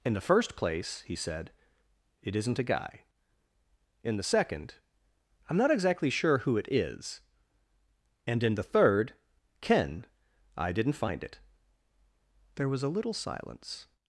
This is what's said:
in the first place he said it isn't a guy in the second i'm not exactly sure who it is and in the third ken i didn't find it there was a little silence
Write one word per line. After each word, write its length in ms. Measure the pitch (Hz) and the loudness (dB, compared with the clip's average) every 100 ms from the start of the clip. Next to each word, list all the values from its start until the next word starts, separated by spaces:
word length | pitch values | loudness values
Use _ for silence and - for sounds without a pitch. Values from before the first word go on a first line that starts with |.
in 100 | 127 | 0
the 80 | 101 | -2
first 340 | - 196 233 | 4 2 2
place 460 | - 90 80 - - | -4 -2 -2 -6 -12
he 140 | - | -10
said 360 | 85 - 80 95 _ _ _ _ _ _ _ | -8 -6 -8 -10 _ _ _ _ _ _ _
it 120 | - | -4
isn't 220 | 104 110 123 | -2 0 -2
a 60 | |
guy 420 | 123 87 - - _ _ _ _ _ _ _ _ _ _ | 0 -2 -4 -16 _ _ _ _ _ _ _ _ _ _
in 140 | 117 104 | -2 -2
the 60 | |
second 520 | - 220 175 73 - - _ _ _ _ _ _ - | 2 0 0 -6 -10 -18 _ _ _ _ _ _ -2
i'm 100 | 175 | 2
not 120 | 277 | 4
exactly 400 | 277 180 180 147 | 4 2 2 0
sure 300 | - 165 135 | 2 2 2
who 180 | - | 4
it 120 | 110 - | 0 2
is 500 | 131 76 50 - - _ _ _ _ _ _ _ _ _ _ | 0 0 -6 -12 -14 _ _ _ _ _ _ _ _ _ _
and 180 | - 117 | -2 2
in 120 | 113 | 2
the 80 | 101 | 0
third 500 | - 214 151 101 117 - _ _ _ _ | 0 4 6 4 0 -8 _ _ _ _
ken 460 | - 226 76 80 - _ _ _ _ | 2 2 2 -6 -14 _ _ _ _
i 160 | - 87 | -4 -2
didn't 220 | 90 123 | 0 0
find 300 | 143 104 80 | 0 -4 -4
it 160 | - - - _ _ _ _ _ _ _ _ _ _ | -8 -16 -20 _ _ _ _ _ _ _ _ _ _
there 140 | - 135 | -4 -2
was 140 | 135 | 0
a 60 | 139 | -2
little 240 | 185 233 | -2 -4
silence 720 | 208 - - - 60 - - - _ | -4 -6 -8 -10 -14 -14 -16 -16 _